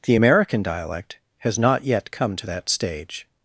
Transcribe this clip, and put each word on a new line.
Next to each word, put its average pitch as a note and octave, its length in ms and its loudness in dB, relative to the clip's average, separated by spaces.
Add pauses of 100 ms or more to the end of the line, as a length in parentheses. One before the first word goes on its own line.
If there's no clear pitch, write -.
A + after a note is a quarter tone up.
The A#2+ 120 4
American A#2+ 480 4
dialect E2+ 560 -8 (220)
has A2 200 -2
not B2 240 2
yet B2 280 -2
come G#2 260 -4
to G#2 100 -12
that F2+ 240 -8
stage. E2 580 -6 (180)